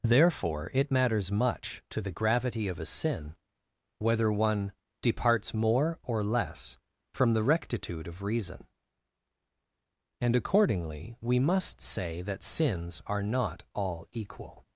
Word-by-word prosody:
Therefore 115 - +3
it 135 +2 +1
matters 115 -7 +2
much 120 +4 -1
to - - -3
the 100 -1 -5
gravity 110 +1 0
of 90 -3 -4
a - - -5
sin 75 +1 0 0.6
whether 115 0 +2
one 105 -2 0 0.3
departs 115 -2 +2
more 120 +9 +2
or 110 -4 -2
less 115 +3 -2 0.4
from 115 -3 +3
the 110 -1 +2
rectitude 115 - -1
of 85 +3 -9
reason: 105 -3 -2 1.5
and 120 0 +2
accordingly 105 - +1
we 125 +2 +2
must 180 +8 +2
say 85 -1 0
that 100 0 -5
sins 85 - +1
are 105 0 -1
not 110 +3 -1
all 90 -5 -3
equal. 115 -4 -10
110 Hz, 130 wpm, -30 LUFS, 95-125 Hz, 1.5 s, Therefore